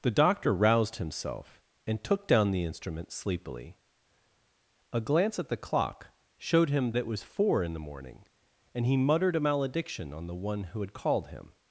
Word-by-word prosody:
The 125 - +3
doctor 165 - +4
roused 110 +3 +4
himself 80 -7 -7 0.2
and 110 -1 -3
took 200 0 0
down 105 -3 +5
the 90 -2 0
instrument 80 0 -7
sleepily. 85 -11 -6 1.1
A 115 - 0
glance 170 - +2
at - - -4
the - - -1
clock - - -2 0.3
showed 165 -2 +3
him 135 -4 +1
it 125 - 0
was 110 -2 -4
four 205 - +1
in 85 -1 -4
the 80 - -7
morning 70 -4 -13 0.5
and 120 -1 -1
he 135 +2 +4
muttered 160 +7 +3
a - - +2
malediction 140 - -1
on 80 +2 -9
the 85 - -8
one 100 +2 -4
who 90 +4 -8
had 100 0 -6
called - - -1
him. - - -15
110 Hz, 180 wpm, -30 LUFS, 90-145 Hz, 1.1 s, down